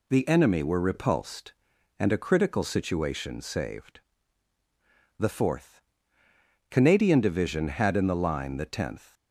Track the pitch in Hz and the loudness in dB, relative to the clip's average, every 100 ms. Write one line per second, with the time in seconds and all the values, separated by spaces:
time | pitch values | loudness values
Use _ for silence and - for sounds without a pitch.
0 | _ 131 131 170 143 85 71 87 92 92 | _ 0 4 4 4 2 0 0 0 -2
1 | 131 69 - - - _ _ _ _ _ | -2 -2 -4 -16 -18 _ _ _ _ _
2 | 101 104 - 180 196 104 82 98 - 85 | 0 0 0 0 2 -2 -2 -4 -2 -4
3 | 76 67 - 58 - 87 62 53 - - | -4 -6 -8 -10 -8 -6 -6 -10 -16 -20
4 | _ _ _ _ _ _ _ _ _ _ | _ _ _ _ _ _ _ _ _ _
5 | _ - 104 - 101 65 - _ _ _ | _ -4 -4 0 -2 -2 -10 _ _ _
6 | _ _ _ _ _ _ _ 135 135 202 | _ _ _ _ _ _ _ 4 6 6
7 | 208 147 104 85 82 78 78 71 104 98 | 6 4 4 0 -2 -2 -4 0 0 2
8 | 95 87 87 73 67 67 76 - 69 - | 0 0 -2 -2 -6 -8 -8 -6 -6 -8
9 | - _ _ | -20 _ _